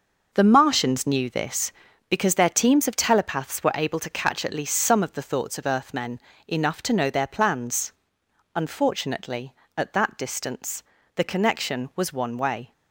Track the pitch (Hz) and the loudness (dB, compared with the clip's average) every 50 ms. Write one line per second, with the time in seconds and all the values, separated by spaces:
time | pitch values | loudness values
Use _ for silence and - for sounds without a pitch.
0 | _ _ _ _ _ _ _ - 196 208 226 277 302 302 262 - - 127 131 127 | _ _ _ _ _ _ _ 4 6 8 8 8 6 6 2 2 2 0 0 0
1 | - 143 139 135 127 123 _ - - 120 - - - - _ _ - _ _ _ | 0 0 0 0 0 -2 _ -6 -6 -4 -4 -6 -6 -6 _ _ -20 _ _ _
2 | _ _ - - - 190 175 - 180 165 - - - 240 277 294 - 262 220 - | _ _ -2 0 2 0 4 4 2 4 4 2 4 6 4 4 4 2 -2 -2
3 | - - 233 208 175 - - 139 139 - - - - 151 - - 156 156 - 160 | 2 4 4 4 4 0 -4 -6 -6 -6 -10 0 0 0 0 2 -2 -2 -4 -6
4 | - 160 - - - - 143 - - - - 156 147 - - - - - 233 214 | -6 -8 -8 0 0 0 0 0 -6 -4 -4 -6 -4 -4 -2 -2 2 4 4 2
5 | 185 - _ 143 - - - 135 - - - - - 139 131 131 - - - 131 | 2 -2 _ -10 -6 -4 -4 -4 -2 -4 -8 -6 -2 -2 -2 -2 -4 -6 -8 -8
6 | 120 120 123 123 _ - _ _ _ - 170 160 156 151 160 - - - 240 190 | -6 -8 -10 -12 _ -20 _ _ _ -6 -2 0 0 0 -2 -4 -2 0 0 2
7 | 147 135 - 139 135 - - - 214 185 156 123 120 120 - - - - _ _ | 2 2 0 0 -2 -2 0 0 0 2 2 -2 -4 -4 -4 -4 -6 -6 _ _
8 | _ _ _ _ _ _ _ _ _ _ _ 170 160 151 - - 285 262 - - | _ _ _ _ _ _ _ _ _ _ _ -4 -4 -4 -2 0 0 0 0 -2
9 | - 135 131 - - - 123 120 123 135 _ _ _ _ _ - 143 - - 190 | -4 -4 -6 -6 -6 -8 -8 -8 -8 -12 _ _ _ _ _ -6 -6 -2 0 -2
10 | 208 - - - 131 127 - - - 135 127 - - - - - _ _ _ _ | -2 -2 -4 -8 -8 -6 -6 -8 -6 -8 -8 -8 -8 -10 -10 -10 _ _ _ _
11 | _ _ _ - 170 - - 180 202 226 - - - - 143 127 127 139 _ - | _ _ _ -4 -2 -2 0 2 2 2 2 0 -4 -4 -4 -6 -6 -6 _ -4
12 | 185 - 143 131 123 120 117 120 135 135 120 110 123 _ _ _ _ _ | -4 -4 -2 -4 -4 -4 -2 -2 -2 -2 -2 -4 -10 _ _ _ _ _